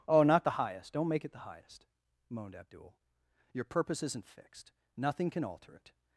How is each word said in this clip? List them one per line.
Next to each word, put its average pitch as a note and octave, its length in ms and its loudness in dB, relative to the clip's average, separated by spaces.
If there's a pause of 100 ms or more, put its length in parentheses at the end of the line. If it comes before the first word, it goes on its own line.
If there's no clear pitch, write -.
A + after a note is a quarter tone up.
"Oh, D#3 160 8
not D#3 200 6
the D3 80 2
highest; G2 420 -4
don't D#3 140 0
make D#3 180 -2
it C#3+ 60 -12
the A2 80 -18
highest," - 460 -18 (440)
moaned G#2 260 -10
Abdul. F2 420 -18 (560)
"Your B2 100 -4
purpose - 400 -2
isn't B2+ 220 -6
fixed. - 460 -20 (240)
Nothing D3 340 -2
can E3 140 -4
alter F2+ 320 -10
it. - 160 -20 (240)